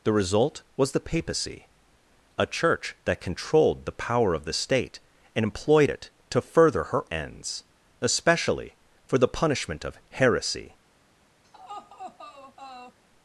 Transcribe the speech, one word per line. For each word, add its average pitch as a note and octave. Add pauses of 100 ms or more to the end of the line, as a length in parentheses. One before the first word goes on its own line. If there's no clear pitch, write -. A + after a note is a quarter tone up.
The A2
result G#2 (140)
was C#3
the D#3
papacy, - (680)
a G2+
church - (100)
that F#2
controlled F2+
the D2+
power A#2
of D2+
the E2
state, - (360)
and A2
employed D3
it - (200)
to B2+
further D3+
her C3
ends, - (380)
especially A#2 (300)
for C3+
the B2
punishment B2+
of C#2 (140)
"heresy." - (2500)